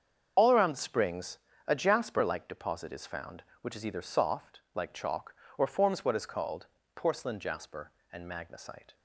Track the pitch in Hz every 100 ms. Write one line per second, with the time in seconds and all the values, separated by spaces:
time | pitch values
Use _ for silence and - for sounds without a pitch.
0 | _ _ _ - 233 240 180 135 - 127
1 | 95 90 - - _ _ - 143 185 214
2 | 226 - 101 87 - 87 - 85 80 67
3 | - 78 - - - _ 120 107 107 95
4 | - - 82 127 - - _ - 87 -
5 | - 80 - - - - 135 - 196 190
6 | 127 110 - 104 80 82 - _ _ -
7 | 170 151 131 104 90 80 - 76 73 _
8 | _ 90 87 87 82 - - - - _